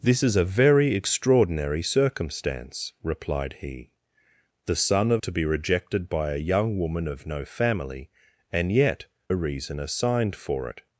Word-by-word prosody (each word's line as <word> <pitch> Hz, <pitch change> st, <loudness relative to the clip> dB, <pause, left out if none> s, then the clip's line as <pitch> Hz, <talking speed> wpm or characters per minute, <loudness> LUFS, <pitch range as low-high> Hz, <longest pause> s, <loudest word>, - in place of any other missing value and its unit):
"This 125 Hz, +3 st, +4 dB
is 120 Hz, -6 st, +3 dB
a 90 Hz, -, +5 dB
very 140 Hz, +9 st, +5 dB
extraordinary 85 Hz, -, +2 dB
circumstance!" 85 Hz, -, -2 dB
replied 70 Hz, -2 st, -5 dB
he; 65 Hz, -3 st, -12 dB, 0.7 s
"the -, -, -1 dB
son 100 Hz, +4 st, +3 dB
of 115 Hz, -1 st, +3 dB
to -, -, -6 dB
be 85 Hz, -2 st, -1 dB
rejected 90 Hz, +5 st, -1 dB
by 75 Hz, -2 st, -2 dB
a -, -, -3 dB
young 95 Hz, +6 st, 0 dB
woman 85 Hz, -1 st, -3 dB
of 70 Hz, -1 st, -8 dB
no 75 Hz, -3 st, -6 dB
family, 70 Hz, -, -3 dB, 0.4 s
and 85 Hz, +3 st, 0 dB
yet 140 Hz, +3 st, +3 dB, 0.3 s
reason 75 Hz, -5 st, -3 dB
assigned 110 Hz, +8 st, -1 dB
for 65 Hz, -2 st, -5 dB
it!" -, -, -12 dB
90 Hz, 145 wpm, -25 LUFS, 75-115 Hz, 0.7 s, a